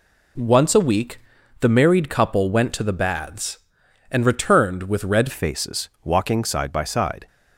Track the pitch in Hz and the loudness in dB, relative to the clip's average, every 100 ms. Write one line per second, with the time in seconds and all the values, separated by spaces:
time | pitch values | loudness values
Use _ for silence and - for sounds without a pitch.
0 | _ _ _ - 117 123 160 214 160 104 | _ _ _ -8 2 4 4 2 4 0
1 | 120 - _ _ _ - 120 117 156 185 | -2 -12 _ _ _ -2 2 4 4 2
2 | 147 - 110 104 95 107 123 - 107 92 | 0 0 0 2 0 0 -2 -4 -6 -2
3 | 92 82 73 - - - _ _ _ _ | -4 -4 -8 -10 -12 -12 _ _ _ _
4 | _ 127 120 120 - 196 101 92 92 104 | _ 0 0 0 2 4 4 -4 -4 -4
5 | 95 104 131 - 82 67 - - - _ | 0 0 0 -2 -4 -4 -8 -8 -12 _
6 | 80 87 - 113 113 73 71 76 78 123 | 0 0 0 -2 -2 -4 -4 -4 -4 -4
7 | 90 - - _ _ | -4 -6 -18 _ _